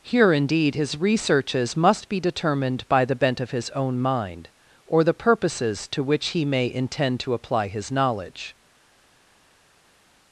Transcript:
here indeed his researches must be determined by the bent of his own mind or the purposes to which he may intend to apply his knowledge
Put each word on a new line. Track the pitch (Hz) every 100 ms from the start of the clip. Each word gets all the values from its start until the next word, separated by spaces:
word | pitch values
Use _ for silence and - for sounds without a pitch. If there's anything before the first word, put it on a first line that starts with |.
here | - 247 208
indeed | 147 139 160 151
his | 135 143 147
researches | 196 220 - 147 - 131 120 160
must | 175 214 -
be | 190
determined | 175 - 165 139 131 127 -
by | 135
the | 131
bent | 127 135 120
of | 123
his | 127 -
own | 139 131 123
mind | 131 131 98 85 82 _ _ _ -
or | 160
the | 160
purposes | 160 233 226 175 - 117 101 -
to | -
which | 135 147 -
he | 175
may | 143 135 123
intend | 123 131 - 135 123
to | -
apply | 117 - 120 101
his | 104 101
knowledge | 135 135 107 87 - - - _ _ _ _ _ _ _ _ _ _ _ _ _ _ _ _ _